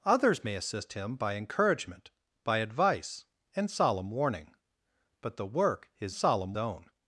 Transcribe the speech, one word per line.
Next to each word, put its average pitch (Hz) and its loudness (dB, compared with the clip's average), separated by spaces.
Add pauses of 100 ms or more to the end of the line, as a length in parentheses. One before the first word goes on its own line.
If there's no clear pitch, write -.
Others 233 4
may 104 -2
assist - -6
him 107 -6
by 104 -2
encouragement, 107 0 (340)
by 113 2
advice 113 0 (300)
and 202 -2
solemn 101 2
warning; 113 -2 (680)
but - -6
the 101 -4
work 127 0
is 95 -4
solemn 101 2
own. 104 -4 (180)